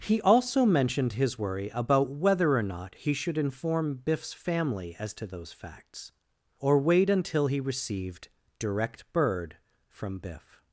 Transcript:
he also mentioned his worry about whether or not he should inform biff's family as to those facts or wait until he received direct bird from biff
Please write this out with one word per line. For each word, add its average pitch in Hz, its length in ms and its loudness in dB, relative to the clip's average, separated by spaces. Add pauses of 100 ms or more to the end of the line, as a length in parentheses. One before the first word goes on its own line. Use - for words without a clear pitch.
he 220 200 0
also 247 440 4
mentioned 135 480 2
his 127 260 -2
worry 98 380 -4
about 135 340 2
whether 160 480 2
or 113 60 2
not 92 320 -6
he - 180 -4
should 151 240 -4
inform 156 600 -2
biff's 151 360 -4
family 127 640 -4
as 107 180 -6
to 107 120 -8
those 90 260 -10
facts - 600 -16 (480)
or 139 180 4
wait 175 320 4
until 160 380 0
he 139 100 0
received 98 720 -6 (320)
direct 110 520 -4
bird 92 440 0 (320)
from 98 300 -8
biff 82 440 -14 (100)